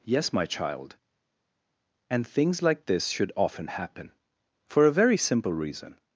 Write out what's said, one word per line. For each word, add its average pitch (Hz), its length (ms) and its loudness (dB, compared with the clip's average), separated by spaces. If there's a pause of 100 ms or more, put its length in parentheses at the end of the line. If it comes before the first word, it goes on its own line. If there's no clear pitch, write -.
"Yes, 131 300 -2
my 90 140 0
child; 73 500 -8 (1120)
and 120 160 0
things 170 380 0
like 160 220 0
this 90 240 0
should - 260 -2
often 87 320 -2
happen, - 460 -12 (540)
for 147 180 6
a 147 60 8
very 214 260 4
simple 110 360 0
reason. 76 440 -8 (180)